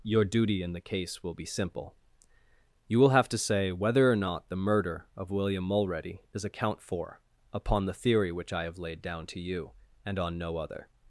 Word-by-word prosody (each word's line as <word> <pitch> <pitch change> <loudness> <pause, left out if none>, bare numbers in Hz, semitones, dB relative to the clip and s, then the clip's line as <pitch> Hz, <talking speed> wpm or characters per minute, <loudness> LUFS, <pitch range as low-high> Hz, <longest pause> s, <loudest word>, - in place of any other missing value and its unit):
"Your 110 -1 +4
duty 105 -2 +2
in 85 0 -5
the 85 - -8
case 90 -3 -5
will 85 - -5
be - - -11
simple. - - -5 0.9
You 115 - +3
will 140 +1 +10
have 130 -3 +6
to 115 - -1
say 100 -3 +2
whether 115 +8 +5
or - - +5
not 95 -4 -2
the 90 - -5
murder 95 -3 +1
of 95 0 -9
William 100 -1 0
Mulready 100 -1 -1
is - - -6
account - - -3
for - - -7 0.3
upon 105 -2 0
the 95 - -2
theory 105 -3 +3
which 85 0 -7
I 85 -3 -1
have 85 +1 -7
laid 80 -2 -8
down 85 -2 -7
to 100 - -9
you 90 0 -6 0.3
and 100 -1 -4
on 85 -2 -2
no 85 -1 -4
other. 80 -2 -8
95 Hz, 205 wpm, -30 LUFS, 85-105 Hz, 0.9 s, will